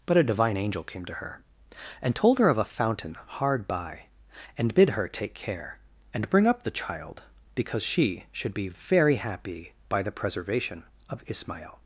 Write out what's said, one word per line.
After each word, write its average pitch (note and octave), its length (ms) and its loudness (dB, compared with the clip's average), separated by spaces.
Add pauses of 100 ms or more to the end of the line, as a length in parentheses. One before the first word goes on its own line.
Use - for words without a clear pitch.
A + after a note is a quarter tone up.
But F3 120 4
a E3 60 8
Divine A2+ 340 2
Angel G2 260 -2
came F2+ 220 -10
to - 100 -10
her, - 260 -12 (600)
and B2+ 140 0
told B3+ 240 6
her G#3+ 100 8
of A#2+ 80 4
a G#2+ 80 2
fountain - 600 -2
hard C3+ 420 -2
by, F2 400 -6 (500)
and A#2 160 0
bid F#3 180 6
her F#2+ 160 -2
take - 260 -8
care, - 460 -10 (340)
and - 160 -4
bring G3+ 180 6
up A#3+ 160 0
the A2+ 80 -2
child, - 520 -10 (320)
because A2+ 280 -2
she A2 480 0
should - 220 -6
be G2+ 140 -6
very D3+ 480 4
happy F#2 580 -10 (160)
by G2+ 140 2
the G2+ 80 -2
preservation F#2+ 720 -4 (260)
of - 180 -10
Ismael. - 580 -8